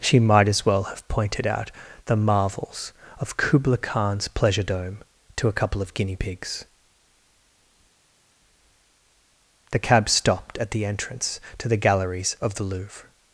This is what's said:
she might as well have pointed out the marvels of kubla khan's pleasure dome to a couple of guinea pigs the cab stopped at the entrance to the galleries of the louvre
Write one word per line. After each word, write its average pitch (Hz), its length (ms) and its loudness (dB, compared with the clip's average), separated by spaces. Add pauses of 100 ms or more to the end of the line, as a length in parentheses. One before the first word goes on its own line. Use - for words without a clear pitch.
she - 180 6
might 104 280 6
as 104 180 0
well 98 200 2
have - 240 -14
pointed 107 360 -2
out 107 240 -4 (360)
the 117 100 2
marvels 104 760 0 (280)
of - 180 -6
kubla 135 400 4
khan's 101 500 -2
pleasure 104 360 2
dome 92 400 -6 (320)
to - 120 -2
a 104 60 0
couple - 260 -2
of 98 140 -6
guinea 98 220 -2
pigs - 500 -8 (3000)
the - 80 -2
cab 110 320 4
stopped - 480 0
at 117 140 -6
the 107 120 -4
entrance - 560 -6 (180)
to - 100 -8
the 113 80 2
galleries 95 680 0
of 104 140 -4
the 104 80 -6
louvre 95 440 -8 (260)